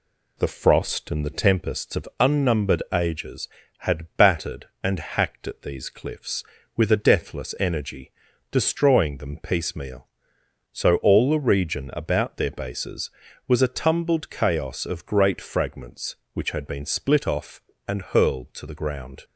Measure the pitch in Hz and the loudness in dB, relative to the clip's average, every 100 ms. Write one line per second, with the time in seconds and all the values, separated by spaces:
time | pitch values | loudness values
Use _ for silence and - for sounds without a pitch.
0 | _ _ _ _ 87 - - 78 - - | _ _ _ _ -4 2 4 4 2 -8
1 | - 78 73 - 101 92 - 71 - - | -4 -4 -4 2 2 2 -2 -8 -6 -8
2 | - _ 127 147 135 110 98 82 - 92 | -8 _ 2 2 2 2 2 2 2 0
3 | 87 80 76 - - - _ _ - 82 | 0 -2 -10 -14 -16 -18 _ _ -4 -4
4 | 82 - 101 82 - 64 - _ 98 92 | -6 4 4 4 -8 -10 -16 _ -4 -4
5 | - - 92 _ - - 73 67 - - | -4 -2 -2 _ -12 -8 -10 -10 -12 -10
6 | - - - - - _ _ - 104 104 | -10 -10 -10 -12 -12 _ _ -2 2 4
7 | 127 98 - 73 - - 92 82 71 67 | 4 2 0 -10 -10 -4 -2 -2 -6 -12
8 | 76 _ _ _ _ 131 - - 143 123 | -18 _ _ _ _ -2 -2 2 4 4
9 | 78 69 69 76 - 90 - 76 67 62 | 2 -2 -8 -8 -2 -2 -2 -8 -10 -10
10 | _ _ _ _ _ _ _ - 92 87 | _ _ _ _ _ _ _ 0 2 4
11 | 107 101 131 156 131 98 85 85 67 - | 6 6 4 0 2 2 2 -4 -6 -10
12 | 80 92 117 - 71 - 65 62 - 50 | -2 0 0 -2 -4 -4 -8 -8 -10 -8
13 | - _ - - - 120 127 - 160 170 | -12 _ -20 -20 -2 2 2 0 0 0
14 | 165 165 - - 104 82 67 - - 87 | 0 -2 -4 -2 0 0 -2 -8 -6 -8
15 | - 104 98 - - 90 71 - 60 - | -2 2 2 0 -4 -2 -2 -6 -14 -12
16 | - - _ - - 78 71 71 - - | -14 -14 _ -6 -4 -6 -6 -8 -6 -4
17 | - 151 - 73 - - _ _ - 101 | 2 2 2 -4 -6 -20 _ _ -8 -6
18 | - 113 85 65 64 - 73 76 76 71 | 0 2 2 0 -10 -14 -12 -6 -4 -4
19 | 65 65 - | -10 -16 -18